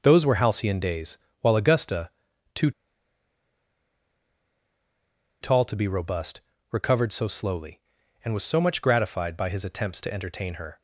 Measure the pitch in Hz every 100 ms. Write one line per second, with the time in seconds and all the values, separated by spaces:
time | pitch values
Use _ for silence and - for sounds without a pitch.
0 | 143 170 147 107 120 - 104 98 90 82
1 | 80 - _ _ 117 110 107 160 - 87
2 | 82 _ _ _ _ - 151 - _ _
3 | _ _ _ _ _ _ _ _ _ _
4 | _ _ _ _ _ _ _ _ _ _
5 | _ _ _ _ - 131 123 101 104 95
6 | 85 87 80 - _ _ _ 110 - 123
7 | 117 - 110 - 101 90 78 - _ _
8 | _ _ 117 104 - 160 175 - 135 120
9 | 104 - 87 82 95 95 92 - 104 -
10 | - 98 92 - 95 85 80 -